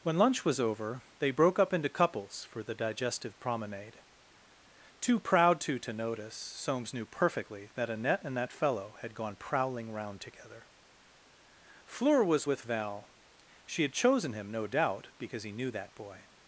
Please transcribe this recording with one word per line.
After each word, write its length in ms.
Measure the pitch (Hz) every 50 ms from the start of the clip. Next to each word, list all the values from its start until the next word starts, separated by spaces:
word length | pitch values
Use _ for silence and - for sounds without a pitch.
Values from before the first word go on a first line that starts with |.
| _
When 140 | 170 160
lunch 260 | 170 208 262 254 - -
was 160 | 170 131 135
over 440 | 123 110 107 107 110 107 123 127 - - - -
they 100 | 147 139
broke 300 | 127 139 160 180 180 -
up 140 | 190 - 190
into 140 | 165 143
couples 560 | 143 - - 175 165 - 107 98 101 - - -
for 200 | - - 113 107
the 100 | - 110
digestive 680 | - 113 110 107 - 127 120 - - - 117 98 -
promenade. 600 | - 127 120 113 110 104 101 98 104 110 - - - - - - - - - - - - - - - - - - - - - -
Too 200 | - - 240 220
proud 420 | - - 196 175 170 175 175 151
to 160 | - - 139
to 160 | 120 - - 110
notice, 400 | 107 113 113 113 107 107 110 -
Soames 580 | - - - - - - - 135 127 120 107
knew 140 | - 123 110
perfectly 640 | - - - 180 170 - 127 101 - 107 101 101 104 -
that 160 | - 120 117
Annette 300 | 113 110 113 135 175 202 -
and 120 | 147 131
that 160 | 123 123 123
fellow 440 | - - 160 143 127 101 98 107 - -
had 120 | - 113 110
gone 220 | - 110 107 101
prowling 560 | - - - 147 135 131 131 127 120 113 113
round 280 | 110 107 107 104 101 95
together. 500 | - 117 - - - 110 107 113 - - - - - - - - - - - - - - - - - - - - - - - - -
Fleur 380 | - - - 240 294 302 269 214
was 240 | 175 156 143 -
with 180 | 143 139 -
Val; 460 | - 117 117 110 107 104 101 104 - - - - - - - - - - - - -
she 160 | - - -
had 100 | 151 135
chosen 420 | - - - 247 269 254 175 139 107
him, 180 | 107 101 101
no 160 | 110 113 110 98
doubt, 400 | 117 143 165 123 95 - - - - -
because 240 | 127 98 - 113
he 80 | 101 107
knew 220 | 101 113 131 131
that 240 | 110 101 95 - -
boy. 300 | - 107 101 95 90 - - - - -